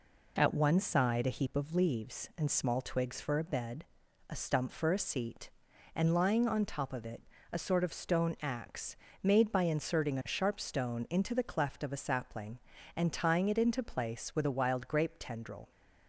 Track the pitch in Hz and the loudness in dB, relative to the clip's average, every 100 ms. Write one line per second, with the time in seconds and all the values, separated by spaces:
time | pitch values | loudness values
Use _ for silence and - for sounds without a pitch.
0 | _ _ _ - 151 147 147 175 - 143 | _ _ _ 2 2 4 4 4 2 2
1 | 123 120 123 - 135 147 147 170 180 117 | 2 2 0 0 -2 -2 -2 0 2 0
2 | 113 - - - 151 - 127 120 - 131 | -4 -10 -12 -4 -2 0 0 -2 -2 -2
3 | 127 - - 147 165 131 117 127 - - | -2 -4 -2 0 0 -2 -2 -8 -10 -20
4 | _ _ - - - 131 127 - 156 196 | _ _ -10 -8 0 0 0 0 0 0
5 | - 135 117 - - - _ - - - | -2 -4 -4 -8 -18 -18 _ -20 -12 0
6 | 165 170 185 226 240 214 208 - 135 127 | 2 4 4 2 2 0 -2 -2 -4 -4
7 | 113 117 - - - 170 - 185 175 - | -6 -10 -16 -20 -8 -8 0 2 2 -4
8 | - 165 170 - 147 120 - - - - | 0 2 2 0 -4 -4 -6 -10 -12 -12
9 | - - 190 208 220 190 175 151 - 165 | -20 -2 4 6 6 4 2 0 2 0
10 | 147 135 - - 190 - - 143 123 120 | 2 -2 -4 0 0 0 -4 -2 -2 -2
11 | 117 180 196 247 240 - 143 - 135 139 | 0 0 0 -2 -2 -2 -2 -2 -6 -4
12 | - 127 - 113 104 120 - - - - | -2 -2 -2 -8 -8 -10 -16 -20 -12 -2
13 | 170 - 170 170 196 208 233 233 240 - | 0 2 2 2 2 2 2 0 -4 -2
14 | 117 117 - - 143 127 127 127 123 151 | -2 -4 -4 0 0 2 2 0 0 0
15 | 160 - - 113 113 104 113 _ _ _ | 0 -4 -10 -8 -8 -12 -14 _ _ _